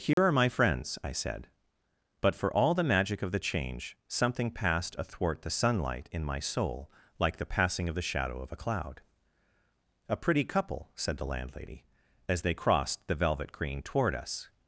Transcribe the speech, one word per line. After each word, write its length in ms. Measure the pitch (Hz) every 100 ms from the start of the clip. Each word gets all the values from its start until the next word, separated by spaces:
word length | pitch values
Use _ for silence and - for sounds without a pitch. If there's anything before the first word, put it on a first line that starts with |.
| -
"Here 160 | 147
are 80 | 190
my 180 | 139 123
friends," 500 | - 117 65 65 -
I 80 | 73
said; 380 | - - 55 - _ _ _ _ _ _ _
but 120 | 98
for 160 | - 101
all 200 | - 135
the 140 | 175 160
magic 340 | 95 98 104
of 120 | 92
the 60 | 95
Change, 580 | - 87 64 62 - - _
something 420 | - 123 123 117
passed 460 | - 92 82 - -
athwart 440 | - - 87 76
the 80 | -
sunlight 580 | - 120 113 65 64 -
in 100 | 85
my 160 | 76 69
soul 500 | - - 90 62 - _ _ -
like 160 | 82
the 180 | - -
passing 360 | - 90 - 85
of 60 |
the 140 | 82 -
shadow 320 | 73 65 62
of 120 | 65
a 80 | -
cloud. 400 | - 104 76 - _ _ _ _ _ _ _ _ _ _ -
"A 80 |
pretty 300 | 107 - 151
couple," 440 | 139 196 190 69 -
said 220 | - - 76
the 80 |
landlady, 580 | 67 64 64 69 - - _ _ _ _ -
as 140 | 87
they 100 | 87
crossed 520 | 82 - 85 67 - -
the 140 | 76
velvet 300 | 82 71 -
green 300 | - 71 69
toward 340 | - 135 117
us. 340 | 64 - - - _